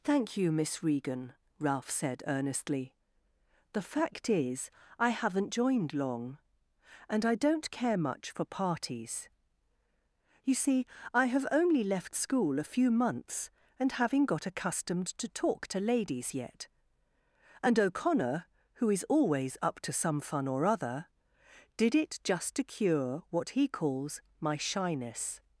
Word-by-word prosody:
"Thank 285 -8 +2
you, 185 -5 +2
Miss 155 -1 0
Regan," 135 -5 -1 0.3
Ralph 140 -4 -1
said 130 -6 -1
earnestly. 135 -1 -2 0.8
"The - - -2
fact 305 -5 -1
is 135 -9 0 0.3
I 235 +1 +4
haven't 210 -4 0
joined 240 - +2
long, 130 -1 -4 0.7
and 215 0 0
I 230 0 +4
don't 310 +5 +2
care 230 -4 0
much 145 -6 -3
for 170 - -3
parties. 150 -10 -4 1.1
You 265 0 +3
see, 260 -1 +3 0.3
I 250 +2 +6
have 270 +2 +1
only 305 -3 +5
left 195 -3 -2
school 230 - +2
a 150 - -3
few 250 0 +4
months, 240 +1 0 0.3
and 265 0 +2
haven't 260 +4 +3
got 170 - -1
accustomed 180 0 -2
to 235 - -2
talk 330 +8 -1
to 190 - -2
ladies 205 - 0
yet; 130 -4 -8 0.9
and 245 -2 +5
O'Connor 200 - +2 0.3
who 235 - +4
is 200 -3 +2
always 145 - +3
up 165 - 0
to - - -5
some 160 -4 +2
fun 140 -1 -3
or 135 +3 +1
other 155 - 0 0.7
did 230 +1 +4
it 310 +3 +3
just - - 0
to 280 - +1
cure 155 - 0
what 170 -1 -2
he 280 +2 +3
calls 145 - -3 0.2
my 150 -1 -1
shyness. 150 - -2
185 Hz, 145 wpm, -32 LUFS, -, 1.1 s, I